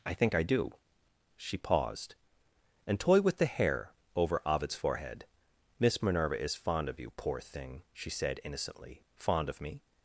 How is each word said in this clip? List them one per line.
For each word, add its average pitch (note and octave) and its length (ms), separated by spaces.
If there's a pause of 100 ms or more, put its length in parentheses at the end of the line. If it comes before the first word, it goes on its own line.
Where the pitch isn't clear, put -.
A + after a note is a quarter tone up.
"I F2+ 80
think G#2+ 240
I E2 80
do." E2+ 320 (600)
She - 200
paused, C2 580 (720)
and G#2 120
toy F#3+ 220
with F#3+ 180
the E3+ 60
hair C#2+ 480 (220)
over E2 300
Ovid's D2+ 300
forehead. C2 520 (540)
"Miss A#2+ 220
Minerva D#2+ 400
is D2 140
fond D#2+ 340
of C2 100
you, A#1 180
poor C2 240
thing," C2 420 (100)
she - 160
said C2+ 340
innocently. - 600 (140)
"Fond D#2+ 320
of - 120
me?" D2 220 (240)